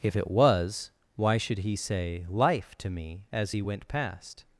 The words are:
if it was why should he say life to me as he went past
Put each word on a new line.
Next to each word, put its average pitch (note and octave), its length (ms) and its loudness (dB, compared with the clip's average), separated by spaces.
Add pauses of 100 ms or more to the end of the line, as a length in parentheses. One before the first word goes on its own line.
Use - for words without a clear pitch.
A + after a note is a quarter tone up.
if G#2+ 160 2
it - 160 0
was G2+ 600 4 (240)
why G#2+ 200 4
should A2 220 -2
he G2+ 180 -2
say F2 540 -4
life A#2+ 460 0
to - 140 -8
me E2+ 440 -8
as G#2+ 180 -2
he G#2 140 -2
went G2+ 260 -6
past - 560 -8 (160)